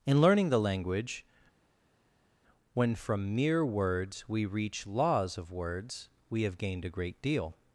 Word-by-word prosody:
In 140 +1 +6
learning 185 +3 +8
the 125 - +5
language, 95 +3 -2 1.5
when 120 -1 +2
from 100 +2 -3
mere 155 +4 +3
words 95 -4 -1
we 110 0 0
reach 105 +1 -4
laws 100 - +1
of 90 -1 -10
words 90 +6 -7 0.2
we 110 -1 -1
have 100 -4 -1
gained 90 -2 -5
a - - -5
great 90 +1 -6
deal. 140 - -1
105 Hz, 145 wpm, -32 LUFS, 90-125 Hz, 1.5 s, learning